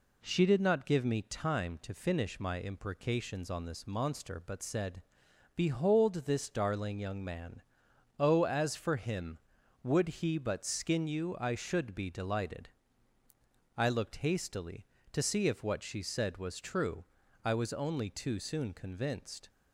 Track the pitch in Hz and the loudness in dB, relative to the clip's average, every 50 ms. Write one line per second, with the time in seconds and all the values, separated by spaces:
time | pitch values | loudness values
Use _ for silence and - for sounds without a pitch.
0 | _ _ _ _ - - - - 180 180 202 190 196 190 175 139 131 - 143 139 | _ _ _ _ -8 -2 4 6 8 8 8 6 6 4 4 2 4 4 4 4
1 | 123 123 113 110 - _ - - - 160 156 120 90 87 85 82 - - 98 - | 6 4 2 2 0 _ -8 -2 0 0 0 2 0 -2 -4 -8 -8 -10 -10 -2
2 | - 175 185 160 107 90 - - 98 92 90 90 - 98 98 - - 104 92 _ | 0 2 2 2 0 -2 -2 -4 -2 -2 -2 -2 -4 -6 -8 -6 -6 -8 -8 _
3 | - 123 117 120 - - - 95 85 85 90 85 85 82 82 - - - 98 107 | -2 0 0 0 -2 -4 -6 -6 -4 -4 -4 -4 -4 -6 -8 -8 -8 -4 -2 -2
4 | 131 147 147 - - - 95 85 82 - 98 - - - - 113 101 95 90 90 | 0 -2 -2 -6 -8 -8 -10 -8 -6 -8 -8 -8 -8 -4 -4 -2 -2 -4 -6 -10
5 | - _ _ _ _ _ _ _ _ _ _ - 175 160 131 113 156 196 214 220 | -16 _ _ _ _ _ _ _ _ _ _ 0 0 0 2 2 4 6 6 6
6 | 220 220 180 170 135 139 143 139 - - _ 113 101 101 104 101 104 104 101 101 | 6 4 2 -2 0 0 0 0 0 -4 _ 2 2 2 2 0 -2 -2 -2 -2
7 | 101 95 98 98 95 90 85 85 85 87 90 - - _ _ _ _ _ _ _ | -4 -4 -4 -4 -4 -4 -6 -6 -8 -10 -12 -14 -18 _ _ _ _ _ _ _
8 | _ _ _ - 143 147 160 165 170 - 123 147 156 147 - - - 170 156 113 | _ _ _ 4 6 6 6 6 6 4 2 2 0 0 -2 -2 0 0 0 0
9 | 95 120 110 95 85 82 80 - _ _ _ _ _ _ _ _ - 123 139 175 | 0 -2 -2 -2 -2 -6 -8 -12 _ _ _ _ _ _ _ _ 0 4 4 4
10 | 180 165 - - - 165 160 156 131 113 98 - - - - - - - 165 165 | 4 2 -2 -2 -2 0 0 0 0 -2 -2 -2 -2 -4 -4 -2 0 2 2 2
11 | 160 156 151 156 160 175 - - - 120 120 113 - - - 180 147 113 92 - | 2 0 0 -2 -2 -4 -4 -2 -2 -2 -2 -2 -2 0 0 0 0 0 -4 -4
12 | 98 92 - - 92 95 101 107 98 85 - - - - _ _ _ _ _ _ | -4 -4 -4 -4 -2 0 0 0 0 -2 -6 -12 -14 -16 _ _ _ _ _ _
13 | _ _ _ _ _ _ - _ _ _ _ _ _ _ _ - 117 123 123 117 | _ _ _ _ _ _ -20 _ _ _ _ _ _ _ _ 0 2 2 4 2
14 | 104 - - - - 151 185 175 - - - 98 85 85 85 - - _ _ _ | 0 -2 -4 -2 0 0 0 0 -2 -4 -6 -6 -6 -6 -10 -12 -14 _ _ _
15 | _ - - 151 139 - - 208 208 156 110 - - 107 98 - - - - 107 | _ -6 -2 -2 0 2 2 2 2 2 2 2 0 0 0 0 -2 -6 -6 -6
16 | 92 - - - 113 95 85 92 92 90 - - - - - 185 156 92 80 85 | -6 -4 -2 0 0 0 -2 -2 -6 -6 -6 -6 -10 -4 -2 0 0 0 -2 -6
17 | - _ _ _ _ _ _ _ - 113 113 117 120 - - - 143 156 165 139 | -12 _ _ _ _ _ _ _ -2 0 0 0 0 -2 -2 -4 -2 -2 -2 -2
18 | 110 95 - - - 143 113 95 - - - 156 139 101 90 - - 95 92 90 | -2 -4 -6 -6 -4 -4 -4 -2 -4 -4 -4 -4 -4 -4 -6 -8 -10 -10 -6 -4
19 | 123 147 123 - - - - - - - _ _ _ _ | -4 -4 -4 -6 -8 -12 -14 -14 -16 -20 _ _ _ _